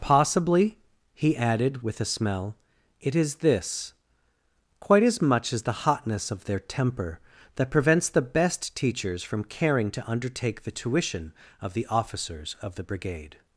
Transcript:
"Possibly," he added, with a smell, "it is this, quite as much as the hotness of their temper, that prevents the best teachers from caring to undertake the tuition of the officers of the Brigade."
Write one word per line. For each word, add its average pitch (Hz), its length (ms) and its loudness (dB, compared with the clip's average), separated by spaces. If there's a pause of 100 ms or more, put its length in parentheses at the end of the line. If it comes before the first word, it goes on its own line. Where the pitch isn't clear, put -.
"Possibly," 175 760 4 (340)
he 151 240 2
added, 120 480 0
with 110 160 -4
a 110 60 0
smell, 101 500 -4 (460)
"it 139 140 -4
is 151 200 0
this, - 580 0 (880)
quite 208 240 6
as 240 180 2
much 131 300 2
as 113 120 -2
the - 200 -4
hotness 113 480 0
of 101 140 -6
their 98 160 -2
temper, 123 600 -4 (360)
that 127 160 -2
prevents 156 360 4
the 156 140 4
best 160 540 -2
teachers 95 480 -2
from 107 180 -4
caring 127 480 0
to - 180 -8
undertake 120 540 -4
the - 80 -6
tuition 110 640 -4 (260)
of 95 140 -8
the 113 140 -4
officers 85 760 -4
of 101 140 -8
the 95 80 -8
Brigade." 85 540 -8 (180)